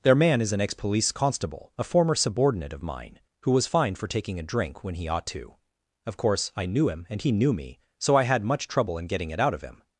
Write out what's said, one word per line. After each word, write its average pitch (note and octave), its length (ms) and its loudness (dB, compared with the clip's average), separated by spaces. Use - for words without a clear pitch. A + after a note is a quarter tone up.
Their C3 120 8
man D3 260 4
is G#2+ 100 0
an G2+ 100 0
ex G2+ 120 -2
police G#2+ 380 0
constable, - 640 -4
a A#2+ 60 -4
former E3 320 2
subordinate G#2+ 580 0
of C#2 80 -10
mine B1+ 380 -10
who C3 100 0
was B2+ 160 4
fined B2+ 300 0
for G#2+ 100 -6
taking G2 320 -4
a E2 40 -8
drink F2+ 400 -4
when F#2 120 -6
he E2 120 -6
ought E2 200 -4
to. - 280 -10
Of A2+ 120 -8
course, G#2 380 0
I F#2+ 100 -4
knew A2+ 240 0
him E2 200 -8
and G#2 120 -6
he C3+ 140 0
knew A#2 200 4
me, C2+ 280 -6
so C#3+ 180 2
I C3+ 80 4
had A#2+ 200 0
much C3+ 240 -2
trouble F#2+ 300 -2
in F2 100 -8
getting F2 220 -4
it D#2+ 100 -6
out B2+ 140 2
of D2+ 80 -8
him." - 200 -16